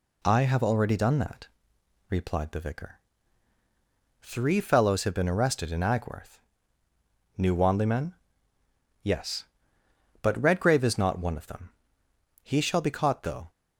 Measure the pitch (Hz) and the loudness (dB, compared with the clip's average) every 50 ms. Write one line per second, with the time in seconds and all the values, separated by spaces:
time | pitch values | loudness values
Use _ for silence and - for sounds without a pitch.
0 | _ _ _ _ _ 90 107 120 135 131 131 127 120 101 113 110 110 104 110 92 | _ _ _ _ _ 2 4 4 4 2 2 2 2 2 2 2 2 2 2 2
1 | 104 117 147 147 113 - - - - _ _ _ _ _ _ _ _ _ _ _ | 2 2 2 0 -2 -4 -8 -16 -20 _ _ _ _ _ _ _ _ _ _ _
2 | _ _ 98 87 - - - 80 76 76 - 80 80 76 71 - - - - _ | _ _ -4 -4 -4 -4 -6 -6 -6 -6 -8 -8 -8 -8 -10 -10 -16 -18 -20 _
3 | _ _ _ _ _ _ _ _ _ _ _ _ _ _ _ _ _ _ _ _ | _ _ _ _ _ _ _ _ _ _ _ _ _ _ _ _ _ _ _ _
4 | _ _ _ _ - - - 120 120 139 180 208 196 - 147 127 110 101 98 92 | _ _ _ _ -20 -10 -6 -2 0 0 0 0 2 4 4 4 6 4 2 2
5 | - 104 87 95 90 87 90 101 123 135 - - 85 80 82 82 87 104 123 117 | 0 -2 -2 0 -2 0 2 0 0 0 -2 -4 -6 -6 -2 -2 0 0 0 -2
6 | - - - - - - - _ _ _ _ _ _ _ _ _ _ _ _ _ | -4 -10 -16 -16 -16 -20 -20 _ _ _ _ _ _ _ _ _ _ _ _ _
7 | _ _ _ _ _ _ _ - 92 92 90 85 92 92 98 101 107 110 113 123 | _ _ _ _ _ _ _ 0 0 2 4 4 4 4 4 2 2 0 0 -2
8 | 147 175 - _ _ _ _ _ _ _ _ _ _ _ _ _ _ _ _ _ | -2 -6 -10 _ _ _ _ _ _ _ _ _ _ _ _ _ _ _ _ _
9 | _ 104 95 - - - - - - _ _ _ _ _ _ _ _ _ _ _ | _ -2 -2 -2 -4 -10 -10 -10 -12 _ _ _ _ _ _ _ _ _ _ _
10 | _ _ _ _ - 107 - 113 123 156 185 185 - 175 156 139 127 117 - - | _ _ _ _ -2 -2 0 2 2 2 2 2 2 2 4 4 2 0 0 0
11 | 98 92 - 90 85 87 80 76 - - - - 90 - _ _ _ _ _ _ | 0 0 -2 -2 -6 -6 -6 -6 -10 -14 -18 -18 -18 -20 _ _ _ _ _ _
12 | _ _ _ _ _ _ _ _ _ - 131 147 - - - 175 151 147 - - | _ _ _ _ _ _ _ _ _ -4 -2 -2 -2 0 -2 0 -2 -2 -4 0
13 | 156 143 123 - - 87 67 - 82 - _ _ _ _ _ | -2 -2 -2 -2 -6 -8 -8 -8 -14 -18 _ _ _ _ _